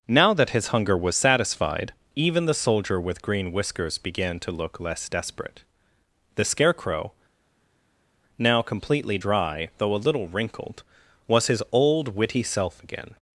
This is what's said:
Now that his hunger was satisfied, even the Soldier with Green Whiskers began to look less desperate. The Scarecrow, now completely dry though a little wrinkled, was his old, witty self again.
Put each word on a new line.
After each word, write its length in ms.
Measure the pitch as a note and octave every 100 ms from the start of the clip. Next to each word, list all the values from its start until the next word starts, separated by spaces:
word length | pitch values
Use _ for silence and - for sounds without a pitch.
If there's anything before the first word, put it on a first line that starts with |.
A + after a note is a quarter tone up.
| -
Now 260 | B2+ F#3+
that 160 | F#3+ B2+
his 180 | A#2 -
hunger 300 | A#2 G2+ F#2
was 180 | F2+
satisfied, 760 | - C3+ C3 G#2+ - D#2 D#2+ - _ _
even 300 | - E3 E3+
the 100 | E3
Soldier 440 | D3 - G#2+ F#2+ F#2
with 220 | F2 F2
Green 300 | - G2+ F#2
Whiskers 460 | F2+ G2 - E2 -
began 420 | F#2+ F2 F#2 E2+
to 100 | -
look 280 | E2 E2 -
less 280 | E2+ E2
desperate. 580 | - F2 - - - - _ _ _ _ _ _ _ -
The 80 |
Scarecrow, 680 | G#2 - D#3 E3+ G2 D#2+ F#2 _ _ _ _ _ _ _ _ _ _ _ _ -
now 220 | A#2 A#2
completely 580 | - G#2+ - D3 A2+ G2+
dry 540 | G2 G#2 E2 D#2 E2 -
though 160 | G#2
a 100 | G#2
little 240 | B2 D3+ F2
wrinkled, 540 | F2+ A2+ - - - _ _ _ _ -
was 200 | A2+ -
his 160 | A#2 -
old, 360 | B2 C#3+ D#3+ B2+
witty 340 | G2 A2 B2+
self 400 | A2 - F#2 -
again. 320 | - - - - _